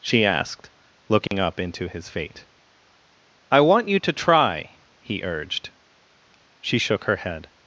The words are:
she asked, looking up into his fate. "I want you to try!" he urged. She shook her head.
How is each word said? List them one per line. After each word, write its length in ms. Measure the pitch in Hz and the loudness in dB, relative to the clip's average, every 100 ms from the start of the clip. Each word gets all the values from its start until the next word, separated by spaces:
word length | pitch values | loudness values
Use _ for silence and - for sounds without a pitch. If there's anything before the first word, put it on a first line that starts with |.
she 240 | - 117 | 2 2
asked, 460 | 104 82 - - - _ _ _ _ | 4 0 -4 -12 -18 _ _ _ _
looking 320 | 107 - 98 | 0 2 0
up 200 | 90 - | -2 -2
into 280 | 92 - 90 | -8 -6 -10
his 220 | 87 - | -10 -8
fate. 380 | 90 73 - - _ _ _ _ _ _ _ _ _ _ | -8 -8 -12 -20 _ _ _ _ _ _ _ _ _ _
"I 80 | 135 | 4
want 300 | 151 208 214 | 6 4 2
you 100 | 196 | -2
to 140 | - | -2
try!" 680 | 151 - 160 127 80 - _ _ _ | -2 2 4 4 -2 -8 _ _ _
he 220 | - 98 | -8 -6
urged. 480 | 92 80 78 - - _ _ _ _ _ _ _ _ _ | -4 -6 -6 -8 -10 _ _ _ _ _ _ _ _ _
She 160 | - 120 | -4 -2
shook 280 | - 107 - | 0 -2 0
her 100 | 101 | -2
head. 340 | 95 80 - _ | -4 -10 -14 _